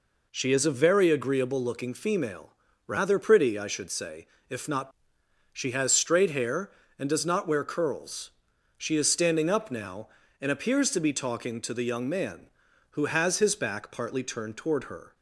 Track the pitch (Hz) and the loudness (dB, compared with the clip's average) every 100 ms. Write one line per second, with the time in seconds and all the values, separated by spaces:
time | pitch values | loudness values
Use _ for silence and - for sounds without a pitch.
0 | _ _ _ - 127 135 151 123 160 202 | _ _ _ -4 2 2 2 4 4 6
1 | 180 147 120 135 127 135 120 113 123 120 | 6 4 2 0 0 -2 -2 -4 -8 -4
2 | 214 202 120 87 76 _ _ _ - 113 | -2 -2 -2 -6 -16 _ _ _ -6 -2
3 | 185 196 - 214 131 104 101 - 92 - | 2 2 6 6 6 0 -4 -6 -6 -6
4 | 90 78 - _ _ 127 - 139 135 _ | -8 -10 -16 _ _ -10 -4 -4 -6 _
5 | _ _ _ _ _ - 135 131 131 - | _ _ _ _ _ -8 -4 0 2 2
6 | - 170 190 143 117 151 196 _ _ - | 4 4 4 2 -2 -2 -6 _ _ -8
7 | 139 151 156 180 190 147 135 - 160 92 | -2 0 0 -2 0 -2 0 -2 0 -2
8 | 73 - - _ _ _ _ _ - 156 | -8 -12 -14 _ _ _ _ _ -2 2
9 | 143 - 170 160 156 214 220 117 98 92 | 2 4 4 4 2 0 0 -8 -8 -12
10 | 110 _ _ _ 143 139 214 277 269 180 | -14 _ _ _ -4 -2 0 2 2 2
11 | 156 135 131 117 127 113 - 120 120 120 | 0 -2 -4 -4 -6 -8 -6 -4 -2 -2
12 | 127 185 127 85 - _ _ _ _ - | -2 -2 -4 -8 -18 _ _ _ _ -4
13 | 147 156 175 180 214 - 117 101 - - | 0 2 0 2 2 2 -4 -4 -8 -8
14 | 117 131 123 - 110 110 160 147 117 85 | -6 -4 -6 -8 -8 -6 -2 -2 -2 -14
15 | - _ | -16 _